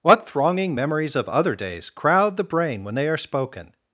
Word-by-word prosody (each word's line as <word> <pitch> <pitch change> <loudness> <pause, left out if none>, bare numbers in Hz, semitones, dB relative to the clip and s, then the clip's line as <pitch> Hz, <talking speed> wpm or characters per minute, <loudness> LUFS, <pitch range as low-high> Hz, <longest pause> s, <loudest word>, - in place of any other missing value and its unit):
What 220 0 +7
thronging 170 +4 0
memories 155 +3 -1
of - - -1
other 155 +7 +1
days 90 -5 -8
crowd 190 +6 +3
the 205 - 0
brain 165 - -2
when 105 +2 -9
they 135 +3 0
are 160 0 0
spoken! 130 - -6
155 Hz, 200 wpm, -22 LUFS, 130-180 Hz, -, What